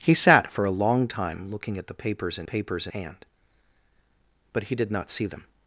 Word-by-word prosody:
He 165 - +7
sat 165 +1 +8
for 100 - -1
a 100 - +1
long 115 +6 +2
time 95 -4 -7
looking 105 -1 -7
at 90 - -10
the - - -13
papers 100 -5 -5
in 80 - -11
papers 90 0 -5
hand, - - -11 1.3
but 115 - -3
he 130 - -5
did 115 -3 -2
not 100 -4 -4
see - - 0
them. - - -12
105 Hz, 200 wpm, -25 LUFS, 95-115 Hz, 1.3 s, sat